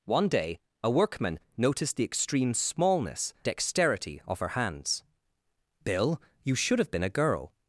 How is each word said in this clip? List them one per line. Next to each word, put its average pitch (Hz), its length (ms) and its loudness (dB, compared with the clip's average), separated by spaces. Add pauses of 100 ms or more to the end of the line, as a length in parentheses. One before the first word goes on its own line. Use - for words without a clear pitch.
One 143 220 2
day 85 320 0 (240)
a 113 60 2
workman 120 500 2 (180)
noticed 135 380 0
the 127 80 0
extreme 127 500 0
smallness 160 800 0 (100)
dexterity 113 800 0
of 92 140 -4
her 87 100 -2
hands. 85 540 -4 (760)
"Bill, 107 420 0 (240)
you 131 120 2
should - 240 0
have 202 120 -2
been 87 120 0
a 95 60 0
girl." 101 440 0 (140)